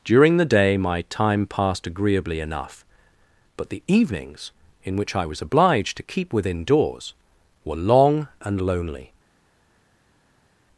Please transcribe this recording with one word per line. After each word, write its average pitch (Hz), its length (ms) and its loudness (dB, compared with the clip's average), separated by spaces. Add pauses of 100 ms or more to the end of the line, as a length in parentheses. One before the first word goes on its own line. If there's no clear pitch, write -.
During 151 340 6
the 175 80 2
day 101 320 4
my 90 260 -2
time 104 420 0
passed 98 400 -4
agreeably 90 540 -2
enough; 78 480 -10 (680)
but - 140 -10
the - 180 -12
evenings, 107 640 -2 (320)
in 95 140 -4
which 101 180 -4
I 90 120 -2
was 78 160 -10
obliged 147 540 2
to - 160 -16
keep 180 200 -6
within 90 320 -2
doors, 90 480 -2 (520)
were 76 120 -6
long 139 500 4 (140)
and 101 180 -4
lonely. 87 540 -4 (1600)